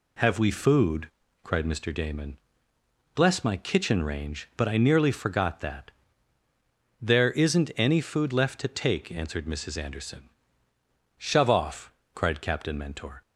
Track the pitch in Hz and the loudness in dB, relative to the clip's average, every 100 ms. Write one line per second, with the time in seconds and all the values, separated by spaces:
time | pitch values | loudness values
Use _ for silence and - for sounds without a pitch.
0 | _ - 117 101 110 - 135 147 92 80 | _ 0 0 4 0 2 4 4 4 0
1 | 82 _ _ _ - 85 80 78 - 80 | -8 _ _ _ -4 -2 0 -4 -4 -6
2 | 78 76 69 69 _ _ _ _ _ _ | -6 -6 -10 -14 _ _ _ _ _ _
3 | _ - 180 180 117 98 - 190 - 101 | _ 2 2 4 -2 -2 -2 -2 2 0
4 | 76 71 73 76 - - 107 110 123 160 | 0 -4 -6 -10 -14 -2 0 4 4 4
5 | 151 127 107 95 90 - 73 71 - _ | 2 0 -2 0 0 -2 -8 -8 -16 _
6 | _ _ _ _ _ _ _ _ _ _ | _ _ _ _ _ _ _ _ _ _
7 | 110 120 123 143 156 170 156 - 117 165 | 4 6 6 4 2 4 0 0 2 2
8 | - 151 151 127 131 - - - 135 92 | 0 -2 0 0 0 -2 -8 -2 0 -2
9 | - 85 80 87 78 76 - 78 71 69 | -4 -8 -6 -6 -6 -8 -6 -8 -8 -10
10 | - 69 - _ _ _ _ _ _ _ | -12 -16 -20 _ _ _ _ _ _ _
11 | _ _ - 151 123 104 76 - - _ | _ _ 0 2 4 2 2 -12 -20 _
12 | _ - 87 78 - 78 80 73 71 71 | _ -2 -2 -2 -4 -6 -4 -8 -8 -12
13 | 76 71 _ | -14 -16 _